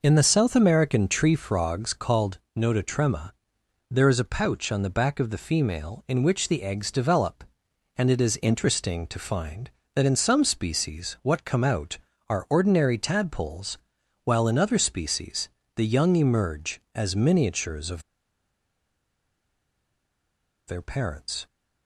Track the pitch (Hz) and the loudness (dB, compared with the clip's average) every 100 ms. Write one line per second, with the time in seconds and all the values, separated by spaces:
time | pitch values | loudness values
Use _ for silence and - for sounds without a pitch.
0 | 147 151 143 202 240 254 196 160 156 113 | 6 6 6 4 4 4 4 4 2 0
1 | 98 - 156 160 - 95 82 87 113 - | 0 2 2 2 0 -2 -2 -4 -6 -8
2 | - 117 104 92 _ - 117 110 - - | 0 0 0 -6 _ -2 0 0 -2 -2
3 | 147 82 85 _ _ _ _ _ _ 123 | -2 -2 -8 _ _ _ _ _ _ 4
4 | 135 123 120 - 208 107 - 104 98 95 | 4 4 0 -2 -2 -2 -4 -2 -2 0
5 | 131 143 120 104 - 160 123 82 78 104 | 0 -2 -6 -6 -2 0 0 -2 -8 -12
6 | - 127 143 196 - 160 98 101 104 135 | -4 0 2 0 -2 -2 -2 -6 -4 -2
7 | 123 170 90 - - _ _ _ _ - | 0 2 0 -6 -20 _ _ _ _ -2
8 | 127 123 120 107 110 113 - - - 85 | 2 2 2 2 0 2 0 0 -4 -6
9 | 82 - - 95 80 82 131 _ _ - | -8 -10 -6 -6 -6 -10 -14 _ _ 0
10 | 135 131 - 269 277 - 87 - - 80 | 2 2 2 2 2 -2 -4 -4 -6 -10
11 | 90 - 123 165 - 123 131 92 - - | -12 -6 -4 -4 -2 0 0 -2 -6 -14
12 | _ _ _ 101 - 156 190 180 139 117 | _ _ _ -6 0 2 4 4 4 0
13 | - 196 185 - 78 80 101 - _ _ | -2 -2 -2 -4 -6 -8 -12 -12 _ _
14 | _ _ - 117 117 120 208 226 - - | _ _ 0 2 2 2 2 0 0 -4
15 | 78 - - - - _ _ - 110 123 | -6 -6 -6 -10 -10 _ _ -4 0 2
16 | 170 175 139 117 90 76 78 - _ 113 | 4 4 4 2 0 -4 -10 -12 _ -6
17 | 101 92 131 180 110 - 87 76 80 82 | -4 2 2 4 2 -2 -8 -8 -8 -10
18 | - _ _ _ _ _ _ _ _ _ | -12 _ _ _ _ _ _ _ _ _
19 | _ _ _ _ _ _ _ _ _ _ | _ _ _ _ _ _ _ _ _ _
20 | _ _ _ _ _ _ - 87 - 139 | _ _ _ _ _ _ -12 -12 -8 -6
21 | 110 73 - - - _ _ _ | -6 -8 -12 -12 -12 _ _ _